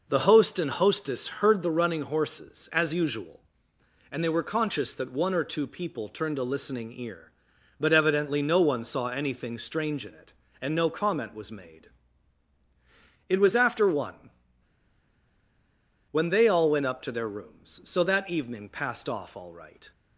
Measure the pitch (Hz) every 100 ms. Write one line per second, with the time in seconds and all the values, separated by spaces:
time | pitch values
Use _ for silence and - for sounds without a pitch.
0 | _ 135 185 220 - - 147 117 196 196
1 | - 120 - - 208 208 170 160 170 160
2 | 127 156 147 - - - - 160 165 170
3 | 156 110 85 - _ _ _ _ _ _
4 | _ 143 165 165 - 226 214 - 123 -
5 | 131 131 185 185 - - 131 - 175 -
6 | 104 - 156 139 123 139 - 127 113 127
7 | 120 87 - _ _ _ _ _ 151 160
8 | 151 147 147 143 143 175 160 123 117 139
9 | 123 127 147 120 117 117 - 160 156 147
10 | 107 - - _ _ _ 135 160 165 -
11 | 202 165 110 110 104 104 85 80 - _
12 | _ _ _ _ _ _ _ _ _ _
13 | _ _ _ 190 196 240 247 - 202 147
14 | 107 - - _ _ _ _ _ _ _
15 | _ _ _ _ _ _ _ _ _ _
16 | _ 151 170 196 226 175 160 147 135 127
17 | - 117 113 101 - - - - - 180
18 | 175 196 190 170 120 113 101 - 139 117
19 | - 110 90 101 90 85 78 - - _
20 | _